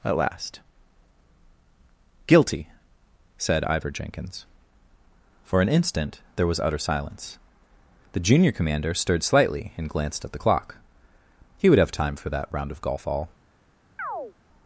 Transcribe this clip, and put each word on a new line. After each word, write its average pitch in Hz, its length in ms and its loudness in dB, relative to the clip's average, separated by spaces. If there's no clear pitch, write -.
At 82 140 0
last: - 440 -4
"Guilty," 143 420 4
said 80 280 0
Ivor 78 260 -2
Jenkins. - 560 -12
For 92 180 2
an 98 80 2
instant 131 520 -2
there 87 100 2
was 85 120 -2
utter 76 200 -2
silence. - 580 -6
The 98 60 -2
junior 127 320 6
Commander 78 440 -2
stirred 85 280 0
slightly - 540 0
and 80 120 -6
glanced 76 360 -4
at - 60 -14
the - 100 -12
clock: - 380 0
he 196 120 4
would 135 100 8
have 82 120 4
time 73 240 -2
for 76 140 -10
that 71 240 -4
round 71 180 -6
of 67 100 -10
golf 67 280 -4
all. 73 200 -4